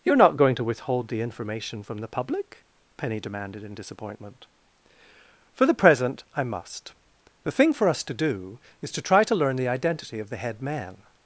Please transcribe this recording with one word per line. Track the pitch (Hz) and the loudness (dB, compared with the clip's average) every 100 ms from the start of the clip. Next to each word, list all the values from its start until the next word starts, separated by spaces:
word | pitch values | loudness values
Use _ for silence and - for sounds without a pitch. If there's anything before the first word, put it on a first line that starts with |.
"You're | - | 4
not | 277 180 143 | 8 8 8
going | 139 | 4
to | 123 | 4
withhold | 113 113 - 123 113 | -2 -4 -2 -2 -2
the | 110 | -4
information | 117 - 107 110 - 110 | -4 -6 -8 -6 -8 -12
from | 104 107 | -10 -10
the | 113 | -6
public?" | - 131 359 - - _ _ _ - | -6 -4 -6 -8 -16 _ _ _ -8
Penny | 135 110 | -6 -6
demanded | 104 101 98 101 | -6 -8 -10 -12
in | 101 | -14
disappointment. | 104 98 98 107 104 104 - - _ _ _ _ _ _ _ _ _ _ | -14 -14 -12 -12 -12 -16 -20 -20 _ _ _ _ _ _ _ _ _ _
"For | - | 0
the | 262 | 2
present, | - 190 143 123 - - | 6 6 6 2 -4 -8
I | - | -6
must. | 131 98 - - - _ _ _ _ _ | -4 -6 -10 -18 -18 _ _ _ _ _
The | 160 | -6
thing | - 311 | 4 4
for | - 196 | 4 2
us | 147 | 0
to | - | -6
do | 110 156 101 92 113 - _ | -4 -2 -2 -8 -16 -20 _
is | 147 | -10
to | - | -10
try | - 190 | 2 4
to | 214 | 4
learn | 202 143 131 | 2 0 0
the | 127 | -2
identity | 127 165 156 - 110 | 0 -2 -4 -8 -10
of | 104 | -8
the | 117 | -6
head | 117 110 | -8 -6
man. | 135 151 92 95 _ _ | -6 -6 -8 -14 _ _